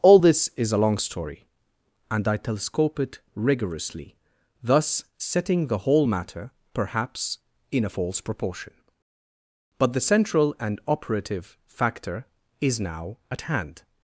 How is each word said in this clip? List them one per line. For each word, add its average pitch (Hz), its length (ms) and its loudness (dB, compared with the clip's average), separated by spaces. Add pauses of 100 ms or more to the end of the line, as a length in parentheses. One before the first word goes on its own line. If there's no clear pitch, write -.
All 196 140 12
this 165 400 6
is 113 160 -2
a 104 60 2
long 107 200 2
story, 76 480 -8 (640)
and 107 160 -2
I 107 120 0
telescope 147 640 -2
it 135 200 -6 (160)
rigorously, 101 800 -4 (480)
thus 135 400 0 (140)
setting 175 500 -2
the 110 120 -2
whole 147 260 4
matter, 98 480 -4 (200)
perhaps, - 680 -6 (320)
in 127 120 0
a 98 60 -2
false 92 320 -4
proportion. - 540 -8 (1040)
But 127 140 2
the 131 80 -2
central 175 580 2
and 107 260 -4
operative 104 800 -6
factor 110 600 -6 (320)
is 120 220 -2
now 85 360 -8 (140)
at - 120 -12
hand. 95 420 -6 (200)